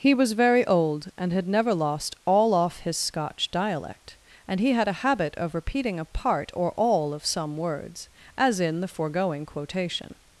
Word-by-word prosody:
He 275 +1 +7
was 260 -3 +3
very 245 +2 +5
old, 165 -1 +1
and 180 -1 -3
had 185 0 -1
never 220 +3 +3
lost 150 -3 -2
all 205 +3 +5
off 175 -1 +1
his 165 -1 -3
Scotch 155 -3 -2
dialect, 185 +4 -4 0.3
and 190 -1 -2
he 255 +6 +3
had 225 -4 +2
a 200 +1 -3
habit 265 - +1
of 170 -2 -4
repeating 205 - -3
a 160 - -6
part 230 +7 -2
or 175 -1 0
all 200 -10 +2
of 150 - -10
some 155 -4 -1
words, 170 +2 -6 0.3
as 250 -6 +3
in 170 -1 0
the 190 - -3
foregoing 160 -2 -3
quotation. 165 +4 -5
180 Hz, 185 wpm, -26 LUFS, 160-220 Hz, 0.3 s, He